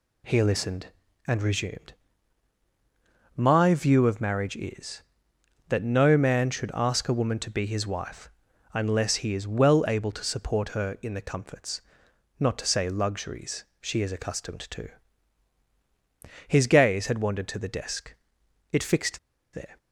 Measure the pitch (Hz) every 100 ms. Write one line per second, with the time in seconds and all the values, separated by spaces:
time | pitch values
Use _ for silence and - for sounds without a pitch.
0 | _ _ - 120 107 101 - 92 - _
1 | _ _ - 113 104 101 98 - - -
2 | _ _ _ _ _ _ _ _ _ _
3 | _ _ _ - 123 160 175 160 143 135
4 | 120 110 107 101 98 113 101 - - -
5 | _ _ _ _ _ _ _ 123 117 123
6 | 147 151 135 127 127 - 110 120 120 120
7 | - 117 113 113 - 107 104 110 104 90
8 | - - - _ _ _ _ 113 107 107
9 | 110 - 110 98 104 110 135 151 - 110
10 | 107 - - 113 - 107 101 110 98 101
11 | 117 98 - 95 95 - - - _ _
12 | _ _ _ _ 135 - - - 90 98
13 | 101 101 - - - - - _ - 113
14 | 98 95 - - - 90 - - - -
15 | _ _ _ _ _ _ _ _ _ _
16 | _ _ - - - 147 123 151 123 95
17 | - 113 104 98 92 101 101 - - -
18 | - _ _ _ _ _ _ 143 - 165
19 | - - _ _ _ - - - _